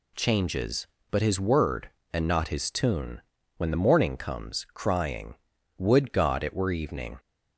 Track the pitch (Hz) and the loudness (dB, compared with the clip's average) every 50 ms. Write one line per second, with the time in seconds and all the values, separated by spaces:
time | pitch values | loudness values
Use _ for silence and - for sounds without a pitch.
0 | _ _ _ - - 123 113 104 92 82 - 67 58 55 60 - - _ _ _ | _ _ _ -2 0 2 2 2 2 0 -2 -4 -4 -4 -6 -8 -10 _ _ _
1 | _ _ - 101 107 110 95 92 95 101 127 147 113 73 62 58 - - _ _ | _ _ 0 2 2 2 2 0 2 2 4 4 4 2 -2 -4 -8 -12 _ _
2 | _ _ - 85 80 82 87 82 78 - 80 73 - - _ - - 123 101 76 | _ _ -2 -2 0 2 2 0 0 -2 -4 -6 -6 -6 _ 0 0 0 0 0
3 | 65 60 60 - _ _ _ _ _ _ _ _ 87 80 78 82 92 117 160 170 | -4 -6 -10 -12 _ _ _ _ _ _ _ _ -2 0 2 2 4 6 6 6
4 | 110 71 65 - - - 67 57 55 55 - - - _ _ - - 107 92 90 | 4 2 -2 -6 -6 -6 -6 -6 -8 -8 -10 -10 -10 _ _ -4 -2 0 0 0
5 | 82 73 62 52 53 55 - _ _ _ _ _ _ _ _ - 92 98 120 143 | 0 -2 -4 -8 -10 -14 -16 _ _ _ _ _ _ _ _ -2 2 4 4 4
6 | 139 120 - 101 82 73 65 69 73 73 - 92 95 92 90 82 78 73 - 69 | 4 2 0 2 2 2 2 0 -4 -4 -4 -4 -2 -2 -2 -2 -4 -6 -6 -8
7 | 60 55 57 62 _ _ _ _ _ _ _ | -8 -10 -12 -14 _ _ _ _ _ _ _